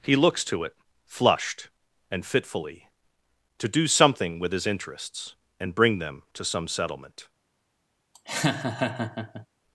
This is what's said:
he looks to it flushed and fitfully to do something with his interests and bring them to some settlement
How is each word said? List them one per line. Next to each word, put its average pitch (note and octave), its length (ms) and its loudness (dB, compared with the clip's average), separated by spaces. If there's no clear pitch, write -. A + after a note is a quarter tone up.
he C#3 120 4
looks D#3 300 4
to E2+ 180 -4
it - 120 -10
flushed - 640 2
and F2+ 160 -6
fitfully - 640 -4
to - 80 -4
do D3+ 180 2
something A2 540 4
with F2 120 -2
his F#2 140 -2
interests - 680 -8
and F#2 160 -8
bring A2+ 240 4
them D2 240 -10
to - 100 -12
some E2+ 240 -4
settlement D#2 600 -8